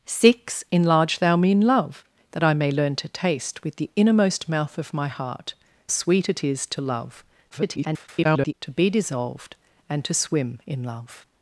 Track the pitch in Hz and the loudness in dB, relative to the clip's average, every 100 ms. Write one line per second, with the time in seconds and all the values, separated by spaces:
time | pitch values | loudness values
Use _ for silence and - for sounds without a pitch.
0 | - - 233 240 - - - 175 170 160 | -10 6 6 6 -6 -12 0 2 4 4
1 | 160 - 175 170 180 202 226 262 147 - | 2 2 2 4 4 4 4 2 0 -10
2 | _ _ _ 165 160 151 143 143 143 135 | _ _ _ 0 2 2 0 0 0 -2
3 | - - 185 139 - - 160 - 156 - | -8 -4 -2 -2 -6 -10 -12 -8 -4 2
4 | 220 214 190 - - 156 151 - 147 151 | 4 6 2 0 -4 -2 -2 -6 -6 -4
5 | 143 - 131 - - - _ _ - - | -4 -6 -8 -8 -12 -16 _ _ -8 -4
6 | - 190 180 180 147 135 - - 135 120 | 2 2 2 -2 -2 -4 -6 -6 -4 -6
7 | 120 - _ _ _ - 151 - 156 156 | -8 -16 _ _ _ -6 -4 -4 -4 -6
8 | - - 156 156 135 - - 139 190 214 | -6 0 2 2 0 -4 -8 0 2 2
9 | 185 127 123 131 - - _ _ _ 147 | -2 -4 -6 -8 -16 -20 _ _ _ -6
10 | - 165 - 156 127 117 - 131 123 117 | -2 -4 0 0 -2 -6 -10 -8 -6 -10
11 | 120 - _ _ | -14 -20 _ _